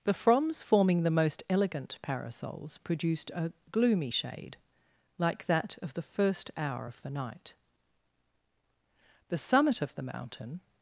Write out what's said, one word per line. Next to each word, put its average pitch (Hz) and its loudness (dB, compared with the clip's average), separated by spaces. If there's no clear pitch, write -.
The 202 2
fronds 294 4
forming 190 6
the 165 4
most 160 2
elegant 190 0
parasols, - -6
produced 165 -2
a 165 -2
gloomy 214 2
shade, - -6
like - -2
that - -2
of - -10
the 170 -6
first - -2
hour 123 -6
of - -14
the - -10
night. 135 -10
The 170 -2
summit 277 2
of 143 -6
the 135 -8
mountain 123 -10